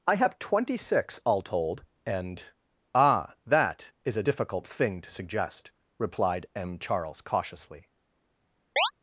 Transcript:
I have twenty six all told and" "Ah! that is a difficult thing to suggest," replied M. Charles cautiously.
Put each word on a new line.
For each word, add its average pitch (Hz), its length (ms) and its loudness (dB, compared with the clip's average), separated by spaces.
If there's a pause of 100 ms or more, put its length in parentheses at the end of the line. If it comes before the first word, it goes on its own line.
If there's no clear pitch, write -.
I 185 80 6
have 226 240 2
twenty 240 380 0
six - 480 0
all 101 180 4
told 85 420 -2 (220)
and" 92 360 -4 (520)
"Ah! 127 400 6 (100)
that 135 460 2 (120)
is 110 140 -2
a 101 80 -2
difficult 101 480 -2
thing 101 360 -2
to - 80 -16
suggest," 98 640 -6 (280)
replied 92 560 0
M. 90 240 -6
Charles 82 420 -4
cautiously. - 680 -6 (1120)